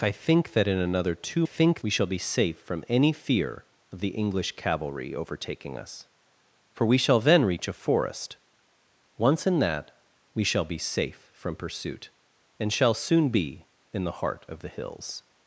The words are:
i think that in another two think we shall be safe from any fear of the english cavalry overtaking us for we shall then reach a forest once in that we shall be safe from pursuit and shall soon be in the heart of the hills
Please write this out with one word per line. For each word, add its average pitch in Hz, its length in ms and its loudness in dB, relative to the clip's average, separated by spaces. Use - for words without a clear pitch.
i 104 80 2
think 160 420 2
that 101 140 4
in 95 100 2
another 90 380 0
two - 300 -2
think 165 420 2
we 110 80 -2
shall 104 180 0
be 92 120 -4
safe 87 400 0
from 85 300 -6
any 139 240 4
fear 80 520 -2
of 90 100 -10
the 101 80 -2
english 98 480 -2
cavalry 71 580 -4
overtaking 73 640 -8
us - 300 -14
for - 120 -2
we 120 120 4
shall 127 220 4
then 143 260 6
reach 90 220 0
a 95 60 -6
forest - 640 -4
once 139 300 2
in 180 120 4
that 80 320 0
we 110 80 0
shall 95 220 0
be 80 140 -6
safe - 540 -6
from - 220 -8
pursuit - 560 -10
and 107 140 -2
shall 120 200 4
soon 160 360 2
be 82 380 -2
in 95 120 -2
the 85 180 -4
heart 69 260 -4
of 80 100 -12
the 90 100 -10
hills - 540 -12